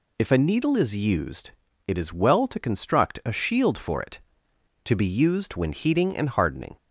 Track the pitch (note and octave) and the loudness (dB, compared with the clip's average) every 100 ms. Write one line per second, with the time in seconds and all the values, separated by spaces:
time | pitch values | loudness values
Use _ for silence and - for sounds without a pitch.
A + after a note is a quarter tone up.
0 | _ - A2 C3 D3 A3 D4 C4 B2+ G2+ | _ -4 2 4 4 2 2 2 0 0
1 | G#2+ F2 C#2 - - _ _ _ - F2 | 0 0 -2 -10 -14 _ _ _ -4 -4
2 | D#2+ E2+ G#2+ F3+ C4 - B2+ G2+ - D3+ | -4 2 4 4 2 -4 -4 -4 0 2
3 | G2 - - - - A#3+ A#3+ - - D2 | 2 -2 -6 -4 -2 2 2 0 -4 -6
4 | - - - _ _ _ _ _ - G2+ | -6 -16 -20 _ _ _ _ _ -2 0
5 | G2 G2 D#3+ F#3 G3 - D#2+ D2 D#3 E3 | 0 2 2 2 -4 -4 -4 -2 0 0
6 | F#3 - C#3 A2+ E2+ C2 - - _ | 0 -2 -2 0 0 -2 -14 -16 _